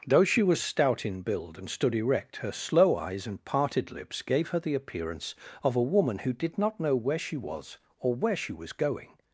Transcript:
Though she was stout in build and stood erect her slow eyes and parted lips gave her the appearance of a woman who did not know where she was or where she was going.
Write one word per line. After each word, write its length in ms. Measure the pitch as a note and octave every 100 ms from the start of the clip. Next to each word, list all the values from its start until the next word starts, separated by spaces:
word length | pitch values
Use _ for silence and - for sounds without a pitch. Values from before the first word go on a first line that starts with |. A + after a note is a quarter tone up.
| -
Though 160 | C#3+
she 180 | G3 -
was 200 | F#3+ E3
stout 440 | - - C#3 A2+
in 160 | A2 F#2+
build 380 | F#2+ G2 E2+ E2+
and 100 | F#2+
stood 240 | - B2+
erect 440 | A2 A2+ A#2+ - -
her 140 | G#2+
slow 440 | - - D#3+ F#3
eyes 320 | F#2+ D#2+ F#2+ -
and 160 | G2
parted 460 | - C#3 C#3+ C3+ C3
lips 320 | - - -
gave 260 | - C3 E3
her 100 | E3+
the 140 | D#3+
appearance 600 | C#3 C3+ F2+ D#2+ E2 - - - -
of 120 | C#3
a 60 | B2
woman 380 | B2 G3+ D3 G2
who 140 | C3
did 240 | B2 E3 -
not 220 | G#3 G#3+
know 160 | D#3
where 240 | C3 A2+ D#3+
she 180 | - D3+
was 400 | E2+ D#2 - - _ _
or 160 | B2+
where 220 | B2 A3 G3
she 160 | -
was 200 | - C#3+
going. 380 | - D3 A#2+ - - _